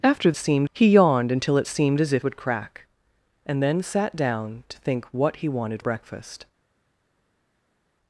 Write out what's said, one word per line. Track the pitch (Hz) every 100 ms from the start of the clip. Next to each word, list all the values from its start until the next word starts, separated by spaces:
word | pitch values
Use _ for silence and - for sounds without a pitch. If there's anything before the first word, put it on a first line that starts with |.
After | 262 285 175 151
seemed | - 143 143
he | - 220
yawned | 202 175 127 120
until | 127 - 143
it | -
seemed | - 143 143
as | 156
if | 135
would | 135 -
crack, | 135 113 101 - _ _ _ _ _ _ -
and | 139
then | 139 170
sat | 180 202 208 160
down | 131 113 107 113 -
to | -
think | - 123 -
what | 127 147 -
he | 156
wanted | 127 110 110
breakfast. | 123 113 - - - - - _ _ _ _ _ _ _ _ _ _ _ _ _ _ _